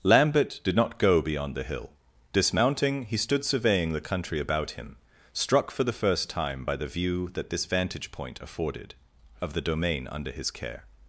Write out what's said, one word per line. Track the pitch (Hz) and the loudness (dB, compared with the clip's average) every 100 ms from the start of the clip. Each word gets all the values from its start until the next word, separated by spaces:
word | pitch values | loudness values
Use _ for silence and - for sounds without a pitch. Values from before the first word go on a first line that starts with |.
Lambert | 92 120 151 147 - - | 8 6 6 4 0 0
did | 98 | 0
not | 92 113 - | 2 2 2
go | 101 87 | 6 6
beyond | 78 73 71 | 4 -2 -4
the | 67 | -6
hill. | 65 67 - _ _ _ _ | -6 -6 -8 _ _ _ _
Dismounting, | 98 90 87 123 143 143 139 | 2 2 2 2 2 0 -2
he | 107 104 | -4 -4
stood | - 143 | 0 0
surveying | - 131 113 95 82 | 0 0 4 4 2
the | 78 | -2
country | - 92 - 78 | -2 -4 -2 -4
about | 71 78 76 | 0 -2 -2
him, | - 60 - _ _ _ | -8 -14 -16 _ _ _
struck | - - 135 - | -6 2 2 2
for | - | 0
the | 123 | 0
first | - 104 87 - | 2 2 2 -2
time | - 73 65 | -4 -4 -4
by | 67 71 | -4 -4
the | 73 | -4
view | 85 90 90 90 | -2 0 0 -2
that | 85 76 | -6 -4
this | 85 - | -6 -2
vantage | 92 92 - - | -2 -2 -6 -10
point | - 65 - | -8 -10 -10
afforded | - - 78 - - - _ _ - - | -12 -4 -4 -4 -12 -20 _ _ -20 -8
of | 87 | -4
the | 82 | -2
domain | 78 80 87 73 64 | -2 0 0 0 -4
under | 73 67 | -8 -8
his | 73 - | -6 -8
care. | - 58 55 - - | -8 -10 -10 -16 -20